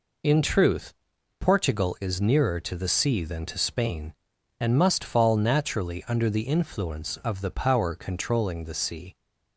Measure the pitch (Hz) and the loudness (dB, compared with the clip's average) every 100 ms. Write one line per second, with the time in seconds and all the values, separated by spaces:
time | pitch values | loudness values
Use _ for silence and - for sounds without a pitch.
0 | _ _ 147 156 143 - 151 78 - _ | _ _ 4 4 4 4 4 2 -6 _
1 | _ _ _ _ - 196 - 104 90 - | _ _ _ _ 2 2 2 0 0 0
2 | 95 90 101 147 113 87 - 87 92 - | -4 0 2 4 2 -2 -6 -6 -2 0
3 | 147 110 80 82 82 - - - 117 80 | 0 0 -2 -4 -6 -4 -4 -2 -2 -4
4 | 76 - _ _ _ _ 120 123 185 - | -8 -12 _ _ _ _ 2 4 2 0
5 | - 120 113 110 107 143 147 107 87 87 | 0 2 4 4 2 0 0 -4 -4 -6
6 | - 117 113 107 127 160 165 - 87 78 | -2 0 2 0 0 0 0 -4 -4 -4
7 | 85 - 120 95 98 - 131 127 87 80 | -8 -6 -6 -4 -4 -2 0 2 0 -4
8 | - 90 - 117 104 85 80 78 - 80 | -6 -6 -2 -2 -2 -4 -6 -6 -6 -8
9 | 90 _ _ _ _ | -12 _ _ _ _